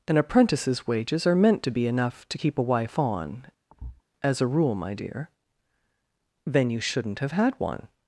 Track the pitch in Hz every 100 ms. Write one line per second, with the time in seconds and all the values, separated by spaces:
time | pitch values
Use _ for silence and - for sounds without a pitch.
0 | - 156 147 247 233 143 - 123 - 117
1 | 113 160 175 180 214 208 139 120 117 123
2 | 123 - - - 156 139 120 120 113 -
3 | 135 98 78 117 135 _ _ _ - -
4 | _ _ 143 131 127 147 151 98 92 101
5 | 98 - 156 _ _ _ _ _ _ _
6 | _ _ _ _ - 135 123 117 - 135
7 | 113 101 139 170 240 - 85 62 - _